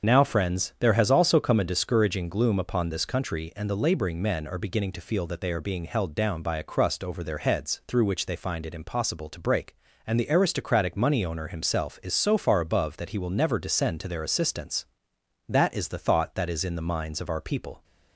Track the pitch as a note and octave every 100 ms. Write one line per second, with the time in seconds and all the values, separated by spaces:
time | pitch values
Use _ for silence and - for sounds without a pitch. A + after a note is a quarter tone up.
0 | G#2+ B2+ C#3 A2 F2+ F2+ - _ A#2+ G#2
1 | G#2+ C#3 F3 D#3+ - A2 F2+ F#2 - A2+
2 | G#2+ F#2+ F2 G2 A#2+ G2+ - F#2 E2+ D#2+
3 | - C3 C3 D#2+ D#2+ - G#2 G2+ C#3+ F3
4 | F#2+ E2 G#2 E2 D2+ F2+ F#2+ G#2+ G2 F#2
5 | - G#2 E2+ E2+ F#2 E2+ F2+ F#2 E2 A2+
6 | F#2 D2+ G#2+ E2 E2 D#2+ - - F#2+ -
7 | F2+ F2 D#2+ D#2 C3 F2 - - - B2
8 | G#2 F#2+ - F2 F#2+ E2 D#2+ D#2+ E2 A#2+
9 | A#2 D#2 D2+ - G2+ G#2+ - _ _ _
10 | - A#2 A2+ D#3+ G3 - - A2+ F2+ G2+
11 | B2+ C#3 F2 E2 D#2 E2 - - D2+ -
12 | F#2 - G#3 G#3+ - G2 D#2+ G#2 D#2 -
13 | E2+ G#2 F2+ G2 D#3 G#2+ F2 - C3 D#2
14 | F2+ E2+ D#2 - E3 - D2 - - _
15 | _ _ _ _ - A#2 E3 A2+ F2+ F2
16 | - E2 D#2+ - F2 E2 F2+ E2+ E2 E2
17 | D#2 D#2+ E2 D#2+ - C#3+ - - _ _
18 | _